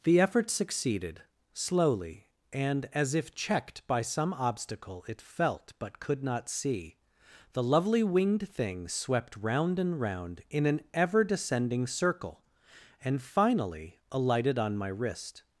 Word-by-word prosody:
The 170 +2 +8
effort 215 +5 +4
succeeded, 105 - -1 0.3
slowly, 130 - +1 0.2
and 135 -1 -1
as 145 -1 +1
if 160 -2 -1
checked - - -2
by 120 - +1
some 155 +10 -1
obstacle 115 - -5
it 110 -2 -9
felt - - -2
but - - -10
could 145 -2 -3
not 120 -3 -3
see, 95 - -3 0.6
the 130 - -1
lovely 170 - +4
winged 200 +1 +3
thing 90 -8 -4
swept 120 +5 -1
round 140 - +1
and 180 -4 0
round 90 -6 -5
in 150 0 +1
an 150 0 +3
ever 180 +6 +5
descending 125 - 0
circle 125 - -1 0.6
and 135 +1 -1
finally 125 - +1
alighted 130 0 +2
on 105 -3 0
my 100 -1 -4
wrist. 105 +2 -6
130 Hz, 140 wpm, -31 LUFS, 110-170 Hz, 0.6 s, The